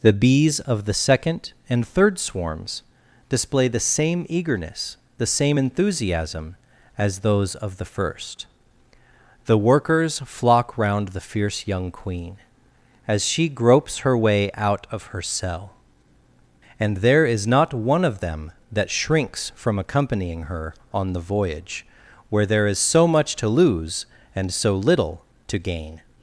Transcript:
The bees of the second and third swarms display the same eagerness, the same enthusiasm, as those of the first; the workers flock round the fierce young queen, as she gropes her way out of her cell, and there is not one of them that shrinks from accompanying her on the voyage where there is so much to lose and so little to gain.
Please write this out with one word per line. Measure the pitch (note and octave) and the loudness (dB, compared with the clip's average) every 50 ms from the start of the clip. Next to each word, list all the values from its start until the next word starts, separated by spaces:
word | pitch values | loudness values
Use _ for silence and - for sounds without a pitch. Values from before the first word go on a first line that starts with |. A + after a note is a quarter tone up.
| - | 6
The | A2 G#2 | 6 4
bees | G2+ A#2 B2+ C3 C#3 D3+ D#3+ D3 - | 6 4 6 6 6 4 4 2 -2
of | - - A#2+ G#2 G2+ | -2 -2 -4 -2 -2
the | G#2+ G2 | -4 -2
second | - - - C3+ B2+ - E3 E3 - - - _ _ _ - | -2 2 2 2 2 2 -4 -4 -4 -8 -16 _ _ _ -2
and | B2 A#2+ A#2 | -2 -2 -2
third | - - F3+ G3 G#3+ F#3 - | 0 2 2 2 2 2 -2
swarms | - - - G2 E2+ E2 D#2 - F#2+ - - - _ _ _ _ _ _ _ _ _ _ | -8 -6 -6 -6 -6 -4 -6 -8 -10 -12 -12 -12 _ _ _ _ _ _ _ _ _ _
display | C3+ B2 - - - C3+ B2+ | -2 -2 -2 0 0 0 2
the | B2+ A2+ A2+ | 2 0 -2
same | - - - - D3+ D#3+ F3 F3 E3+ - | -2 0 0 0 0 0 -2 -2 -4 -4
eagerness, | D#3+ F3+ F3 E3 B2+ F#2+ D#2+ - - - - - - _ _ _ _ - | -4 -4 -2 -2 -4 -4 -4 -10 -10 -10 -10 -12 -12 _ _ _ _ -6
the | A#2+ | -4
same | - - - C#3+ C#3+ C#3+ | -2 0 0 2 2 2
enthusiasm, | C3+ C3+ B2+ - - F#3+ G#3 F#3 D3+ A#2 F#2 F2 D#2+ D#2+ D#2 - D#2+ D#2 D#2+ F2+ _ _ _ _ _ _ _ _ | 2 0 0 0 0 0 0 0 -2 -2 -2 -2 -2 -4 -4 -8 -10 -10 -12 -16 _ _ _ _ _ _ _ _
as | - G#2 G#2 F#2 F#2+ | -2 -2 -2 -2 -2
those | - A2 G#2 G2+ G2+ F#2 - | 0 2 2 2 2 -2 -4
of | - G#2+ G2+ F#2+ - | -8 -10 -10 -8 -10
the | F2+ | -12
first; | - - - F#2+ D2 - - - - - - - _ _ _ _ _ _ _ _ _ _ _ _ _ _ _ _ _ _ _ _ | -10 -6 -4 -4 -4 -4 -8 -14 -16 -16 -18 -20 _ _ _ _ _ _ _ _ _ _ _ _ _ _ _ _ _ _ _ _
the | - A2+ | 2 2
workers | G#2+ G2+ A#2 C3+ D3 - - D#3+ D#3+ E3 D#3+ - - C3 | 4 6 6 4 4 4 2 2 2 2 0 -4 -8 -12
flock | - - - - A#2+ A#2+ A#2+ A#2+ - - | -12 -10 0 4 4 4 4 4 -2 -4
round | - A2 G2+ G2+ G#2 G#2 F#2+ | -2 0 0 0 0 -2 -4
the | F#2+ F#2+ - | -8 -12 -12
fierce | - - A2 G2+ G#2 - - - | -6 -4 -2 -2 -2 -4 -6 -6
young | G#2+ F#2+ F2+ F#2 F2+ | -4 -4 -4 -4 -8
queen, | - - - G2+ F2+ F2 E2+ E2+ F#2+ G2+ - _ _ _ _ _ _ _ _ _ _ _ _ - | -10 -10 -10 -8 -8 -8 -10 -12 -16 -18 -20 _ _ _ _ _ _ _ _ _ _ _ _ -2
as | G#2+ G#2 - | -2 0 0
she | - - D#3+ E3 D#3+ | -2 0 0 -2 -2
gropes | C#3 A#2+ A#2 A#2+ B2 D3+ D3+ - - - | -2 2 6 6 6 6 4 0 -12 -4
her | - C#3 B2+ | 0 0 2
way | A#2 A2 G#2+ G#2 G2+ G2+ G2 - | 4 4 4 4 4 2 0 -2
out | - G#2+ G#2 G2+ - - - | -2 0 0 0 -2 -4 -10
of | - G2+ - | -12 -12 -12
her | - - F#2 | -10 -10 -10
cell, | - - - - - F#2 E2+ E2 G2+ F#2+ - _ _ _ _ _ _ _ _ _ _ _ _ _ _ _ _ _ _ - - _ | -8 -6 -8 -6 -4 -6 -6 -8 -10 -16 -20 _ _ _ _ _ _ _ _ _ _ _ _ _ _ _ _ _ _ -20 -6 _
and | A2 G#2 G#2 F#2 | -2 -2 0 2
there | G2+ A#2+ C3+ D#3 D#3+ | 4 4 6 6 4
is | B2 A#2 G#2 G2+ | 2 0 0 2
not | A2+ B2 C#3 D#3+ - C#3 | 2 4 4 4 2 -2
one | A#2 G#2+ A#2+ D3 F3 F#3 | -4 0 0 2 2 2
of | D#3 G#2+ F#2+ | 0 -2 -4
them | - E2+ D#2 D#2 D#2 D#2 - _ _ _ | -6 -6 -6 -8 -10 -12 -16 _ _ _
that | G#2+ G#2 G2 - | -2 -2 -2 -2
shrinks | - - - - D#3 D#3+ - - - - - - - | -4 -6 -2 0 0 0 0 -2 -8 -10 -12 -12 -12
from | - - B2 G#2 | -4 -2 -2 -2
accompanying | G2 F#2 - - C#3+ D3 - B2+ G2+ F#2 E2+ E2 E2 D#2+ | -2 -4 0 0 0 0 0 -2 -4 -4 -4 -6 -8 -8
her | D#2 F2+ E2 D#2 D#2+ - - - _ - | -8 -8 -8 -8 -10 -12 -16 -18 _ -4
on | G2 F#2+ F#2 | -4 -2 -2
the | F2+ F2 E2 F2 | -4 -4 -4 -2
voyage | G2+ G#2 G2+ F2 D2+ D#2 - - - - - _ _ - - - - - _ _ | -2 0 0 -2 -4 -8 -10 -12 -14 -14 -14 _ _ -20 -20 -20 -20 -20 _ _
where | G#2+ G#2 G#2 | 0 0 2
there | G2 G#2+ G#2+ G#2 G#2 | 2 2 2 2 2
is | G2 - | 0 0
so | - - - D#3+ E3+ | -2 2 4 4 4
much | E3+ D#3+ D#3 D3 - - | 6 4 2 2 0 -4
to | - - G#2+ | -4 -2 0
lose | A2+ D3+ F#3 D#3 G2 E2 D#2+ D#2+ F2 - - _ - - - _ _ | 4 4 4 4 4 0 -4 -6 -8 -10 -12 _ -20 -20 -20 _ _
and | F#2+ F#2+ F#2+ F#2 | -4 -4 -4 -4
so | - - G#2+ G2 | 0 0 0 0
little | F#2+ G2+ C#3 F3+ C#3+ F#2+ D2+ D#2+ E2 _ _ _ _ _ - | 2 2 2 2 2 0 -4 -6 -12 _ _ _ _ _ -6
to | - F#2+ | -6 -6
gain. | E2+ F#2 F2 E2 D#2 D#2 D#2+ E2 _ _ _ _ | -4 -4 -6 -6 -8 -12 -16 -18 _ _ _ _